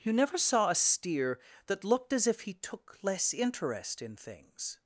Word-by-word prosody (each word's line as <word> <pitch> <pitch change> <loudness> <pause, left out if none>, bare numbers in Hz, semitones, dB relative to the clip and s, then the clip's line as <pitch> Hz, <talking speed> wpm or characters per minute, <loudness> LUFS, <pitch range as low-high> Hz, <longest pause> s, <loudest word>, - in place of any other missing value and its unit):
You 220 - -1
never 280 +9 +2
saw 240 - +4
a 175 - +1
steer 145 -7 +3 0.3
that 195 -1 -4
looked 250 +5 0
as 260 -4 +3
if 225 -1 0
he 210 -3 -10
took 185 - -13
less 195 -2 +1
interest 245 +1 -4
in 115 -2 -12
things. 105 - -11
215 Hz, 185 wpm, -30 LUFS, 175-245 Hz, 0.3 s, saw